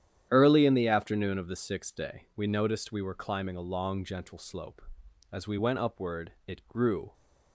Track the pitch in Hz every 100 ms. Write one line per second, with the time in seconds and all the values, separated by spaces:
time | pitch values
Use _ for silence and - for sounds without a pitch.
0 | _ _ _ 131 143 151 143 131 117 107
1 | - 104 101 95 87 92 - 95 - -
2 | 76 - _ - 104 104 107 107 - 107
3 | 95 90 - 98 95 90 87 92 95 98
4 | 92 92 85 82 - 87 78 - - -
5 | - _ _ 98 - 101 113 127 113 -
6 | 92 82 85 _ - 90 _ 113 120 95
7 | - _ _ _ _